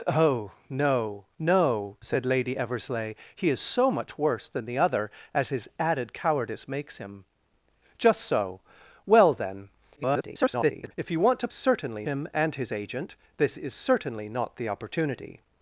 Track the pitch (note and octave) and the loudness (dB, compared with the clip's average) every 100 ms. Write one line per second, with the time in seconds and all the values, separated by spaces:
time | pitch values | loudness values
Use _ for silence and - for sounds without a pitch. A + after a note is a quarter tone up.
0 | - D3 D#3+ B2+ G#2 - _ C3+ C#3+ C3 | 2 4 4 2 -4 -14 _ 0 2 2
1 | A2 G2+ _ _ D#3+ F#3+ D#3 A2 G2+ G#2 | 0 -8 _ _ 2 4 4 2 -4 -10
2 | - C3 B2+ C3 B2 B2+ A#2 A#2+ - A#2 | -2 -2 2 0 0 -4 -4 -4 -4 -4
3 | A2 G#2+ - - E3+ B2+ - - C4 C#3+ | -4 -10 -18 -2 0 0 0 2 2 2
4 | - - D3+ A2+ - C3+ A2+ B2 E3+ A#2 | -4 -2 0 0 -4 -8 -4 0 2 2
5 | G#2+ - - C#3 C3 C3 G2+ - D#3+ D3 | -4 -10 -4 -2 -2 -4 -6 -4 -2 0
6 | A#2+ - E3 D3 A2+ G#2+ - C3+ D3 - | -4 -4 0 0 -2 -8 -8 -8 -8 -12
7 | G2 G2 _ _ _ _ _ _ _ - | -12 -14 _ _ _ _ _ _ _ 2
8 | A#3 - - A#2+ F#2+ F#2+ _ - - - | 4 4 0 0 0 -8 _ -20 -20 -18
9 | - A3+ F3+ B2+ G2 G2 G2 _ _ - | 6 8 8 4 -4 -6 -14 _ _ -6
10 | B2+ C#3+ - - - A#2+ D3 - - - | -2 -2 -4 -2 0 2 0 0 -10 -8
11 | E3 E3 G#3+ B3 A#3+ - C4 A#3+ C#3 A2 | -4 2 2 2 -2 0 0 0 -2 -4
12 | G#2+ C#3 D#3 D#3 D#3 C#3 A#2 G#2+ G#2 B2 | -4 -4 -2 0 0 -2 -4 -4 -4 -8
13 | F#3+ - _ - C#3+ - D3 - - B3+ | -8 -14 _ 0 0 0 -8 -4 0 0
14 | D3 A2+ G#2 A#2+ A#2 - A2+ G2+ A2 - | 0 -6 -6 -4 -4 -4 -6 -4 -4 -2
15 | D#3 B2+ - - _ _ | -2 -4 -10 -16 _ _